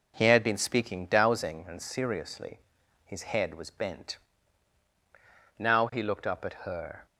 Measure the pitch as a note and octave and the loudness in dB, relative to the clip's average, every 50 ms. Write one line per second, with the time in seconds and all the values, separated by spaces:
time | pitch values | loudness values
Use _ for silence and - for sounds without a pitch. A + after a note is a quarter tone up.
0 | _ _ _ - A2+ A2+ A#2 A#2 G#2 A2+ G#2 G2 - - - A#2+ A2+ - G2 F2+ | _ _ _ 4 8 8 8 8 6 2 -2 -2 -4 0 0 0 0 0 -6 -8
1 | F2+ F2 G#2+ G#2+ G#2+ A2+ A#2 - - D#2+ D#2+ D#2+ E2+ F2+ E2+ - - - - C3 | -2 2 4 6 6 6 4 0 -2 -6 -6 -8 -12 -14 -14 -12 -12 -10 -6 -4
2 | B2+ B2 G#2+ F2 D2 - - - - - - _ _ _ _ _ _ _ _ _ | -4 -2 -4 -4 -6 -10 -12 -12 -12 -14 -14 _ _ _ _ _ _ _ _ _
3 | _ _ G2+ F#2 - - - A2 F#2+ E2 D#2+ D#2+ D#2+ - _ _ G#2+ F#2+ D#2+ - | _ _ -14 -12 -10 -4 -2 -2 -2 -2 -4 -12 -14 -16 _ _ -8 -8 -8 -10
4 | - - - - _ _ _ _ _ _ _ _ _ _ _ _ _ _ _ _ | -12 -14 -14 -14 _ _ _ _ _ _ _ _ _ _ _ _ _ _ _ _
5 | _ _ _ _ _ _ _ _ _ _ _ - G#2 A2+ A2+ A2+ A#2 A#2 - A#2+ | _ _ _ _ _ _ _ _ _ _ _ -2 2 4 4 4 4 2 0 -2
6 | G#2+ G#2 G2 - - G2+ F2+ - - F#2+ - - - G2+ F2+ E2+ D#2+ D2 - - | -2 -2 -2 -2 -2 -4 -4 -4 -6 -10 -8 -8 -10 -8 -8 -6 -8 -10 -12 -16
7 | - _ _ | -18 _ _